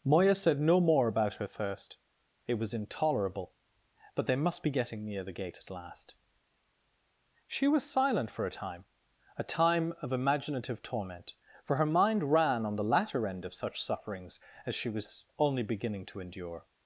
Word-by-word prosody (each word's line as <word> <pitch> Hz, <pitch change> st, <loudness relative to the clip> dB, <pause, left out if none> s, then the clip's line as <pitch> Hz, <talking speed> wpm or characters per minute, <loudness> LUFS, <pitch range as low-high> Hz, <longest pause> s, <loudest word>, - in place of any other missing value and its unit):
Moya 165 Hz, +8 st, +7 dB
said 165 Hz, -7 st, +3 dB
no 165 Hz, +4 st, +6 dB
more 160 Hz, -8 st, +5 dB
about 110 Hz, -2 st, +1 dB
her 105 Hz, -, -4 dB
thirst; 100 Hz, -1 st, -6 dB, 0.5 s
it 120 Hz, -, +1 dB
was 110 Hz, -1 st, -3 dB
intolerable; 105 Hz, -, -1 dB, 0.6 s
but -, -, -1 dB
they 130 Hz, -, +3 dB
must 165 Hz, +6 st, -1 dB
be 150 Hz, -, +1 dB
getting 120 Hz, -5 st, -2 dB
near 100 Hz, -2 st, -5 dB
the 95 Hz, -, -8 dB
gate 90 Hz, -1 st, -7 dB
at -, -, -16 dB
last. 90 Hz, -2 st, -11 dB, 1.3 s
She 275 Hz, -, 0 dB
was 290 Hz, -2 st, +4 dB
silent 260 Hz, -, +2 dB
for -, -, -3 dB
a -, -, -6 dB
time, 85 Hz, +2 st, -8 dB, 0.5 s
a -, -, -2 dB
time 165 Hz, 0 st, +3 dB
of -, -, -6 dB
imaginative 130 Hz, -2 st, -1 dB
torment, 95 Hz, -7 st, -7 dB, 0.3 s
for -, -, 0 dB
her 155 Hz, -, +3 dB
mind 170 Hz, 0 st, +3 dB
ran 155 Hz, -8 st, +4 dB
on 105 Hz, 0 st, -3 dB
the 105 Hz, +1 st, -1 dB
latter 130 Hz, -, +2 dB
end 95 Hz, -2 st, -7 dB
of 90 Hz, -, -8 dB
such -, -, 0 dB
sufferings 95 Hz, -4 st, -4 dB, 0.3 s
as -, -, -3 dB
she -, -, -1 dB
was 105 Hz, -1 st, -4 dB
only 145 Hz, -4 st, +2 dB
beginning 105 Hz, -3 st, -4 dB
to 100 Hz, -, -9 dB
endure. 90 Hz, -2 st, -10 dB
120 Hz, 175 wpm, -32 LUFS, 100-155 Hz, 1.3 s, Moya